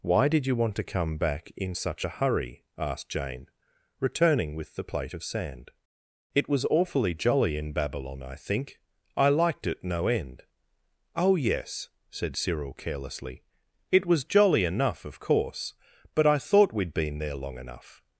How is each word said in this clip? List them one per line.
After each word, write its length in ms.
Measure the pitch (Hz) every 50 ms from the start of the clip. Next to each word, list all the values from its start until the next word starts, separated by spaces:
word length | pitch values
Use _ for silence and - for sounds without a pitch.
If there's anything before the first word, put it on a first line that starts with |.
"Why 260 | - 87 87 101 127
did 200 | 147 160 151 131
you 80 | 131 131
want 200 | 117 117 113 101
to 160 | - 92 - -
come 240 | 95 85 80 80
back 340 | 76 85 78 73 71 _ - -
in 200 | - 95 92 90
such 320 | - - 87 80 - -
a 180 | 85 - -
hurry?" 420 | 135 135 117 85 67 60 60 _ _ _ _
asked 320 | - 82 73 69 - - _
Jane, 400 | - 80 69 67 64 64 69 _ _ _ _ _ _ _ _ _ _ _
returning 540 | - - - - 170 165 151 120 85 76 76
with 220 | 80 76 - _
the 80 | - -
plate 320 | - - 76 67 65 -
of 100 | 85 -
sand. 460 | - - 110 92 76 65 62 64 - _ _ _ _ _ _ _ _ _ _ _ _ _
"It 160 | 143 - -
was 160 | 147 131 123
awfully 480 | - 131 165 190 - - 143 110 92 82
jolly 420 | 80 - 117 135 139 117 85 73
in 160 | 73 76 76
Babylon, 500 | 73 85 73 71 71 71 65 67 69 67
I 140 | 65 65 67
think! 460 | - - - 101 117 143 - - _ _ _ _ _ _ _ _
I 140 | - 139 143
liked 360 | 143 151 170 170 - _ -
it 160 | 87 78 _
no 260 | - 90 87 85 87 107
end." 360 | 123 104 73 65 64 - - _ _ _ _ _ _ _ _ _ _ _ _ _ _
"Oh, 220 | 165 175 196 190
yes," 520 | 170 135 107 78 67 - - - - - _ _ _ _ _
said 260 | - - 87 80 69
Cyril 380 | - - 92 85 76 71 67 -
carelessly. 680 | - - 82 73 69 67 69 - - - 65 65 - _ _ _ _ _ _ _ _ _ _
"It 140 | - 190 185
was 200 | 175 175 147 -
jolly 420 | _ - 202 208 196 156 113 90
enough, 400 | 82 87 110 139 120 80 - -
of 120 | 78 - -
course, 540 | - - 151 107 71 65 - - - - - _ _ _ _ _ _ - _
but 120 | 156 151
I 120 | 151 147 139
thought 360 | - - - 202 208 190 -
we'd 200 | 107 92 85 -
been 240 | 82 78 76 73 73
there 180 | 76 73 71
long 220 | 67 67 67 65 62
enough. 440 | 62 62 62 60 - - - - _ _ _